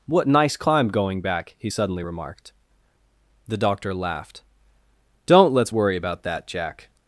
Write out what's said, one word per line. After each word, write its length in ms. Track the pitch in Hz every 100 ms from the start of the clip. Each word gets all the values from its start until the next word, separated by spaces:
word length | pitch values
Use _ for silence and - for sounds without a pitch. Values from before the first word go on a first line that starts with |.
| -
"What 200 | 170 139
nice 300 | 147 151 -
climb 320 | 160 156 117
going 320 | 104 98 95
back," 340 | 95 87 - _
he 120 | 110
suddenly 360 | - 101 90
remarked. 520 | 85 85 73 - - _ _ _ _ _ _ _ _ _ -
The 80 | 107
Doctor 380 | 107 101 101
laughed. 480 | 95 90 78 - - _ _ _ _ _ _ _ _ -
"Don't 260 | 180 180
let's 220 | 127 113
worry 240 | 113 101 90
about 280 | 87 87
that, 240 | 90 82 -
Jack. 420 | 90 80 - - _